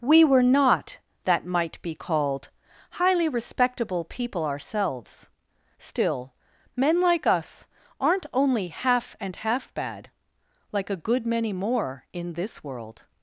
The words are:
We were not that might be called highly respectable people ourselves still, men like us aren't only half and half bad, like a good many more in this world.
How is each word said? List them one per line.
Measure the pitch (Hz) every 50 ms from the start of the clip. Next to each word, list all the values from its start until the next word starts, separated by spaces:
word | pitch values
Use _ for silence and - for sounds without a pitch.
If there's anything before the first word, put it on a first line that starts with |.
We | 233 247 311 320 320
were | 277 269 254 247
not | 247 254 285 277 254 185 147 - - - - _ _ _ _ _
that | 190 175 - -
might | 175 180 175 170 165 - - -
be | 170 160
called | _ - - 165 151 147 143 135 139 - - _ _ _ _ _ - - _
highly | - - 349 370 370 349 339 311
respectable | 247 240 226 - - - 247 247 247 - 233 185 185 175 165
people | _ - - 240 240 - 175 160
ourselves | 147 139 143 - - - 214 202 160 135 123 110 - - - - _ _ _ _ _ _ _ _ _ _
still, | _ - - - - 208 175 147 127 127 131 _ _ _ _ _ _ _ _ _
men | 247 262 294 330 349
like | 359 349 349 330 -
us | 233 190 170 165 - - - - _ _ _ _ _ _ _
aren't | 240 302 370 381 - -
only | - 254 285 277 254 226 185 175
half | - - - 262 247 247 - - - _
and | 214 190 180
half | - - 220 233 262 - - _
bad, | 151 135 120 107 98 113 - _ _ _ _ _ _ _ _ _ _ _ _
like | - 202 196 -
a | 202
good | 170 _ 214 233 254 220
many | 226 226 233 226 220
more | 196 180 190 226 254 240 165 131 135 127 _ _
in | - 175 170 175 160
this | 165 185 226 - -
world. | - 143 131 120 113 110 110 - - _ _ _